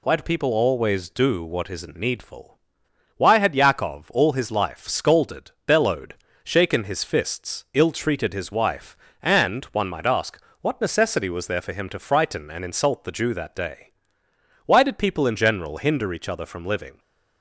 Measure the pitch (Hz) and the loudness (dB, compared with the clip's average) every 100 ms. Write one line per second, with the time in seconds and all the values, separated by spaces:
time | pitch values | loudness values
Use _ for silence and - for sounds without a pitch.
0 | - 160 - 165 135 110 123 127 110 98 | 2 0 0 -2 0 2 2 2 2 0
1 | 87 - 131 95 82 87 85 87 85 82 | -2 0 2 2 -4 -6 -6 -8 -12 -6
2 | 113 120 - 62 - _ _ _ _ _ | -4 -4 -10 -18 -18 _ _ _ _ _
3 | _ _ 156 220 202 139 139 - 87 73 | _ _ 6 6 4 4 4 4 -4 -6
4 | - - 156 131 113 107 87 64 - - | -4 2 2 2 -2 0 -2 -4 -8 -2
5 | 151 165 135 71 - _ - 156 117 78 | 4 4 2 -8 -16 _ 2 2 2 -2
6 | 65 - _ _ - 165 175 127 101 92 | -8 -20 _ _ 0 2 2 0 -2 -8
7 | - 143 - - - - _ - 160 - | -2 -2 -2 -8 -10 -14 _ 2 2 2
8 | 151 143 104 98 90 104 104 76 - - | -4 -2 -2 -4 -6 -2 -2 -2 -14 -20
9 | - _ - 190 101 113 - 107 95 82 | -20 _ 0 2 2 -4 -6 -4 -4 -2
10 | 101 117 - - _ _ 202 - 208 - | 0 0 -2 -14 _ _ -6 -4 -2 0
11 | 220 - 98 87 - 90 - 87 95 98 | 0 0 -2 -4 -4 -4 -4 -8 -8 -10
12 | - 143 160 85 73 82 90 - 143 123 | 0 0 0 -6 -10 -10 -8 -2 -2 -2
13 | - 87 120 92 80 - 85 67 - _ | -8 -4 -2 -2 -8 -6 -8 -8 -20 _
14 | _ _ _ _ _ _ - 208 269 - | _ _ _ _ _ _ 4 4 4 0
15 | 196 - 131 104 110 104 80 78 143 147 | -4 0 -2 2 2 2 -6 -2 -2 0
16 | 104 82 - 85 82 90 87 101 69 62 | -2 -4 -6 -8 -8 -10 -4 -4 -4 -20
17 | _ _ _ _ | _ _ _ _